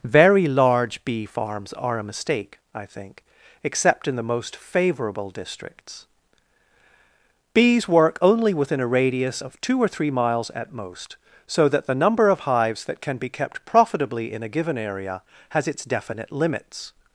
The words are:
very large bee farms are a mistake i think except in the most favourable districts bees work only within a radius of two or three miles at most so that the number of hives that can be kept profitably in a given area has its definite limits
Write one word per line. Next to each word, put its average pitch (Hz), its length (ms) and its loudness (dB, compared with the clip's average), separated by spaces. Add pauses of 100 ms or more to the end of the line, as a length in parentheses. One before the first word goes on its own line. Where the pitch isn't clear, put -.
very 175 440 6
large 127 580 2
bee 110 220 -4
farms 104 460 -8
are 120 260 -4
a 107 40 -6
mistake 104 560 -6 (140)
i 104 120 -12
think 98 380 -18 (400)
except - 440 0
in 135 80 -2
the 117 80 -4
most 117 320 -4
favourable 123 720 -4
districts - 800 -14 (1500)
bees 240 360 4
work 160 320 6
only 214 320 4
within 143 260 -2
a 127 60 0
radius 127 560 0
of 135 220 -14
two 254 200 0
or 208 60 2
three 151 220 -2
miles 117 400 -2
at - 240 -10
most 95 420 -12 (320)
so 151 220 2
that 139 160 0
the 131 100 -2
number 214 320 4
of 190 120 2
hives 113 460 0
that - 140 -8
can 135 160 -6
be 123 140 -8
kept - 340 -8
profitably 127 720 2
in 113 100 -8
a 110 60 -10
given 156 280 -4
area 98 440 -6 (280)
has 151 180 -2
its - 180 -8
definite 113 460 -6
limits - 600 -4 (220)